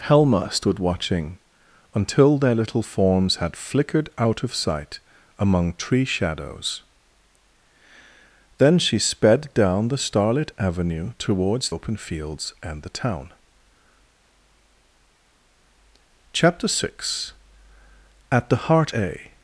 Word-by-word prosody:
Helma 145 -3 +4
stood 100 -1 0
watching 90 -2 -3 0.6
until 140 +8 +4
their 130 -4 +3
little 115 +1 -1
forms 95 -3 +2
had 85 - -5
flickered 150 +3 -1
out 115 -2 0
of - - -5
sight 75 -1 -4 0.4
among 90 -4 +1
tree 130 +7 0
shadows. 80 - -4 1.7
Then 150 +7 +6
she 160 -9 +2
sped 115 +7 +3
down 105 0 +2
the 140 - -2
starlit 115 +5 0
avenue 90 -1 -3
towards 105 +5 0
open 105 +6 -7
fields 75 -6 -8
and 75 -2 -10
the - - -16
town. - - -5 3.0
CHAPTER - - +3
six - - -2 1.0
AT 120 - +2
THE 130 - 0
HEART 160 -4 +4
A 105 -6 -5
105 Hz, 105 wpm, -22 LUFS, 90-130 Hz, 3.0 s, Then